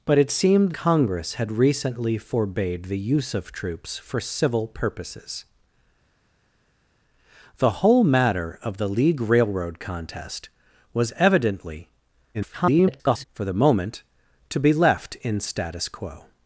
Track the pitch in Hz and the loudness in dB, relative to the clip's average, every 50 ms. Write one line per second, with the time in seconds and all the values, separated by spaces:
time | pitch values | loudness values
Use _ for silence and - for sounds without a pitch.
0 | _ - 147 139 143 131 - - - 185 196 202 202 185 156 - - 170 165 160 | _ 4 4 4 4 2 0 0 4 4 6 4 4 2 0 -2 0 2 4 4
1 | 135 104 92 85 85 - - - 117 107 110 110 127 143 139 - - 131 120 120 | 2 2 0 -4 -6 -8 -6 -6 -6 -4 2 2 2 2 2 0 -4 -6 -4 -4
2 | 117 117 113 104 - - - 117 107 98 90 104 98 90 90 87 90 90 98 98 | -4 -4 -4 -4 -6 -4 -2 -2 -2 -2 -2 -4 -2 -2 -4 -6 -6 -6 -6 -4
3 | 98 110 139 151 131 - - 98 90 - - - - 90 82 - - - - - | -2 0 -2 -2 -2 -2 -6 -6 -6 -8 -12 -8 -6 -6 -8 -8 -12 -14 -14 -14
4 | - - - 120 - - - - 160 135 117 113 110 113 _ - - 107 - - | -12 -8 -8 -6 -6 -6 -4 -2 -2 0 0 -2 -4 -4 _ -4 -4 -4 -4 -6
5 | 87 - - - - - - - - _ _ _ _ _ _ _ _ _ _ _ | -14 -14 -14 -18 -16 -14 -16 -16 -16 _ _ _ _ _ _ _ _ _ _ _
6 | _ _ _ _ _ _ _ _ _ _ _ _ _ _ _ _ _ _ _ _ | _ _ _ _ _ _ _ _ _ _ _ _ _ _ _ _ _ _ _ _
7 | _ _ _ _ _ _ _ - - - _ _ 135 117 87 - - 208 240 254 | _ _ _ _ _ _ _ -20 -20 -20 _ _ 0 0 2 4 4 6 6 6
8 | 226 156 131 131 127 120 95 90 85 82 82 - - 117 95 98 107 98 98 110 | 6 4 4 4 4 2 2 0 -4 -6 -8 -8 -8 -8 -4 -2 -4 -2 0 2
9 | 135 165 170 135 117 104 117 120 117 104 98 92 87 85 82 - - - 107 85 | 2 2 2 0 2 4 4 4 4 2 0 -4 -4 -6 -8 -10 -10 -8 -8 -8
10 | 82 - - - - - - - - - _ _ _ _ _ _ _ _ _ 117 | -8 -10 -12 -12 -12 -12 -14 -14 -16 -18 _ _ _ _ _ _ _ _ _ -2
11 | 120 113 - - 170 196 190 170 113 107 98 90 - 85 78 78 87 _ _ _ | -2 -2 0 2 2 4 4 4 2 0 -2 -2 -10 -12 -12 -12 -14 _ _ _
12 | _ _ _ _ _ _ _ 110 101 - - - 175 175 156 165 185 185 - - | _ _ _ _ _ _ _ -6 -6 -6 -4 -2 0 2 4 4 4 4 2 -2
13 | _ 135 120 - - _ _ - 104 95 90 98 127 151 127 95 87 107 - - | _ -2 -2 -2 -6 _ _ -6 -4 -2 0 4 4 4 4 2 0 -4 -10 -14
14 | _ _ _ _ _ _ _ _ _ _ - 151 131 147 156 156 175 151 101 - | _ _ _ _ _ _ _ _ _ _ -6 0 2 2 2 4 4 4 2 2
15 | - - - - - 120 107 101 - - - - 90 85 87 85 - - - - | -4 -16 -18 -8 -6 -4 -4 -4 -6 -6 -6 -6 -6 -6 -8 -10 -10 -10 -10 -12
16 | - 82 71 - - _ _ _ _ | -12 -12 -12 -16 -20 _ _ _ _